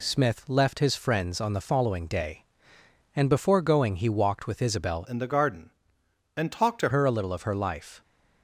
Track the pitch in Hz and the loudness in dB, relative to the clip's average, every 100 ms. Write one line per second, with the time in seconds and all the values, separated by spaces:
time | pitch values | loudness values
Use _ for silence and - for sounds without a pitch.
0 | - - 127 - - 131 135 - 143 - | -2 0 0 0 0 2 2 2 -2 0
1 | - 98 90 90 107 98 - 139 120 90 | 0 0 0 -4 -2 -4 0 0 0 -2
2 | 82 92 76 76 _ _ _ - - _ | -4 -4 -4 -10 _ _ _ -20 -20 _
3 | _ - 139 143 - 196 156 151 117 90 | _ -2 2 2 4 2 4 4 4 0
4 | 113 104 101 98 - 104 123 104 85 85 | 0 2 0 0 -6 -4 -2 -2 -2 -4
5 | 87 120 123 143 147 87 - _ _ _ | -6 -6 -2 0 0 -2 -18 _ _ _
6 | _ _ _ - 160 - 226 233 135 139 | _ _ _ -6 -4 2 0 2 0 2
7 | 139 113 95 90 - 101 95 78 - - | 2 2 -2 -4 -2 -2 -2 -6 -12 -20
8 | _ _ _ _ | _ _ _ _